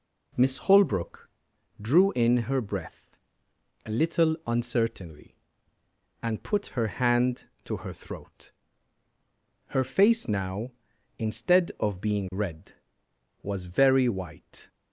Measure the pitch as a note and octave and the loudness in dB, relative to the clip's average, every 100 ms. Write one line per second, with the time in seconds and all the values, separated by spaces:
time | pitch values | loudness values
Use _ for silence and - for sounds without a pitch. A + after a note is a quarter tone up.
0 | _ _ _ - C3 - - G3 D#3+ G2 | _ _ _ 0 0 0 4 4 4 0
1 | E2+ - - _ _ _ _ - G#2+ D#3 | -4 -12 -20 _ _ _ _ -12 2 4
2 | G3 B2+ A#2 B2 A2 C3+ G#2+ F#2+ E2+ - | 4 2 2 2 0 -4 -2 -6 -6 -18
3 | _ _ _ _ _ _ _ _ - A2 | _ _ _ _ _ _ _ _ -4 -2
4 | E3 - D#3+ D#3+ - A#2+ - A#2+ A2+ - | 0 2 0 0 -2 -2 0 0 0 -4
5 | E2+ D2+ - _ _ _ _ _ _ _ | -12 -12 -18 _ _ _ _ _ _ _
6 | _ _ A2+ A2 - G3+ - - A2 - | _ _ -6 -4 -2 -2 -2 -2 -2 0
7 | B2 A#2+ B2+ B2 - _ - G#2+ F#2+ E2+ | 2 2 2 -2 -14 _ -8 -6 -6 -10
8 | - F2 - _ - _ _ _ _ _ | -10 -10 -10 _ -20 _ _ _ _ _
9 | _ _ _ _ _ _ _ C3+ B2+ - | _ _ _ _ _ _ _ -2 -2 4
10 | G#3+ A#3 - G2+ F#2 F#2+ A#2+ _ _ _ | 4 4 0 -2 -2 -6 -8 _ _ _
11 | _ - A2 - - F3+ E3+ - G#2 F#2 | _ -6 -4 -4 2 2 2 -4 -4 -2
12 | G#2+ G#2 F#2+ F#2+ G2 D#2+ - - _ _ | -2 -2 -2 -4 -4 -6 -18 -20 _ _
13 | _ _ _ _ G#2 G2 F2+ F2+ C3+ C3+ | _ _ _ _ -6 -6 -4 2 4 4
14 | B2 F#2+ F2 D#2+ _ - - _ _ | 2 -2 -8 -12 _ -20 -20 _ _